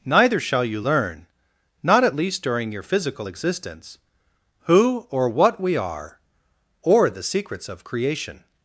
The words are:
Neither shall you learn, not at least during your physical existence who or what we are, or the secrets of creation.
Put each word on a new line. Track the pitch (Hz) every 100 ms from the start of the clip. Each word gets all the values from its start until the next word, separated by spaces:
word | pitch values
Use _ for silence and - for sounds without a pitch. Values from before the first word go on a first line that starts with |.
Neither | 131 165 240 202
shall | - 131
you | 123 107
learn, | 113 151 98 80 _ _ _ _ _ _
not | 151 220
at | 247
least | 147 190 -
during | 135 120 113
your | 104
physical | - 196 160 - 101
existence | 87 165 180 95 80 - - _ _ _ _ _ _ -
who | 175 247 247 -
or | 135 127
what | 117 202 208
we | 185 151
are, | 92 78 76 _ _ _ _ _ _ _
or | 160 226 160
the | 95
secrets | - 196 202 95 -
of | 90
creation. | - 117 131 151 - 73 _ _